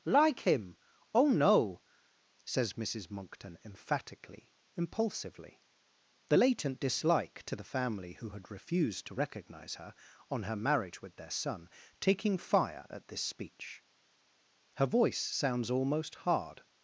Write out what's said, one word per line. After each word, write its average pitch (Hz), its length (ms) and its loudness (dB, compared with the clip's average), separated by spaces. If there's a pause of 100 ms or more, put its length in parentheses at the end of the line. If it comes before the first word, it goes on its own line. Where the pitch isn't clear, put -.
"Like 277 420 4
him! 104 300 2 (360)
Oh 285 160 6
no," 147 540 4 (600)
says 120 320 0
Missus 107 360 -6
Monkton 98 520 -10
emphatically, - 920 -6 (180)
impulsively; 170 880 -4 (640)
the 147 100 6
latent 185 440 2
dislike 135 680 0
to - 120 -4
the 104 140 -12
family 107 420 -2
who 110 160 -10
had 101 200 -10
refused 120 580 -2
to 98 80 -12
recognize 92 640 -8
her 90 200 -12 (360)
on 120 140 -2
her 110 120 -2
marriage 107 440 0
with 95 140 -14
their 82 160 -14
son 90 400 -6 (300)
taking 196 380 2
fire 85 520 0
at - 160 -10
this - 160 -8
speech. - 600 -10 (920)
Her 135 80 4
voice 165 340 2
sounds 123 500 -2
almost 139 460 0
hard 90 480 -2 (180)